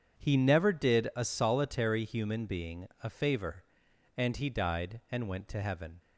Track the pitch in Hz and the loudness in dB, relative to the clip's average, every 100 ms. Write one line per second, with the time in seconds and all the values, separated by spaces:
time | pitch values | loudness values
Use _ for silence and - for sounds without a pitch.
0 | _ _ - 139 131 151 208 160 135 117 | _ _ 2 4 6 6 4 2 4 4
1 | 113 - 120 - 113 127 143 - 113 110 | 2 -4 -6 0 2 2 0 0 0 0
2 | 110 117 107 110 107 92 82 85 92 _ | -2 -4 -2 -4 -4 -4 -4 -8 -12 _
3 | - - 147 127 92 - _ _ _ _ | -12 -4 -2 0 -2 -8 _ _ _ _
4 | _ - 123 120 143 113 90 85 90 117 | _ -2 -2 0 -4 0 0 0 -4 -10
5 | _ 123 110 92 95 107 101 87 80 85 | _ -6 -4 -6 -6 -4 -4 -6 -8 -14
6 | _ | _